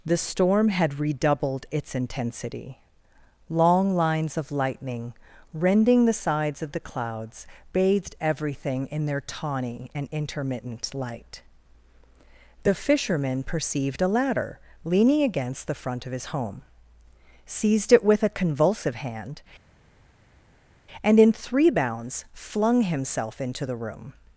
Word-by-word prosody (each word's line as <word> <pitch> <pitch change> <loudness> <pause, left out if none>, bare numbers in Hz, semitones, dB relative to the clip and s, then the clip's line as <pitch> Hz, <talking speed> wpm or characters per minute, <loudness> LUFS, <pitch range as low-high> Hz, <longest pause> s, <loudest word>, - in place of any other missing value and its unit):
The 170 +2 +2
storm 195 +5 +3
had 165 -8 0
redoubled 145 -2 0
its 150 -1 -5
intensity; 125 0 -6 0.7
long 175 +4 +4
lines 160 -3 0
of 160 -4 -5
lightning, 130 -3 -4 0.4
rending 220 +9 +5
the 225 -2 +2
sides 150 -3 -2
of 155 - -7
the 170 - -4
clouds, 115 -5 -8 0.3
bathed 190 +1 +1
everything 145 -3 -3
in 150 +2 -4
their 140 -1 -2
tawny 125 -5 -6
and 145 -2 -5
intermittent 135 -5 -5
light. 120 -4 -9 1.2
The 200 - +4
fisherman 160 - 0
perceived 140 -1 -3
a 185 - +4
ladder 245 +5 -1 0.2
leaning 230 - +5
against 140 - -2
the 150 - -3
front 125 -1 -7
of 125 - -9
his 130 -1 -6
home, 120 - -6 0.8
seized 215 0 +1
it 235 -3 +9
with 210 +1 +5
a 215 - +4
convulsive 160 - +1
hand, 120 +4 -9 1.6
and 215 +1 +7
in 220 0 +10
three 275 +9 +3
bounds 120 - -3
flung 225 +3 +1
himself 135 - -3
into 135 +1 -5
the 125 -2 -5
room. 115 -2 -10
150 Hz, 125 wpm, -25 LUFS, 130-190 Hz, 1.6 s, in